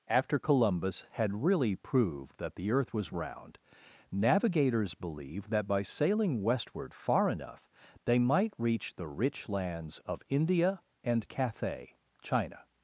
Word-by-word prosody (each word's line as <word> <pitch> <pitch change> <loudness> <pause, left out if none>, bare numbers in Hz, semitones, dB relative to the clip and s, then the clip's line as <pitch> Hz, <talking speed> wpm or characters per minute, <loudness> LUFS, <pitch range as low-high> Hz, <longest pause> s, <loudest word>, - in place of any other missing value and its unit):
After 135 +3 +3
Columbus 105 - +2
had 105 +2 -1
really 140 - +3
proved 90 - -1
that - - -6
the 100 +5 -2
earth 135 -1 +1
was 105 -7 -2
round, - - -7 0.5
navigators 120 - +3
believed 80 +5 -8
that 105 -2 +1
by 100 0 +2
sailing 155 - +1
westward 120 +3 -2
far - - +3
enough - - -8 0.4
they 120 0 +5
might 190 - +4
reach 115 -1 -1
the 85 -4 -7
rich 120 - -2
lands 90 -6 -4
of - - -6
India 175 +6 +3 0.2
and 120 -3 +1
Cathay 130 -4 -4 0.3
(China). - - -2
115 Hz, 135 wpm, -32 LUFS, 100-140 Hz, 0.5 s, they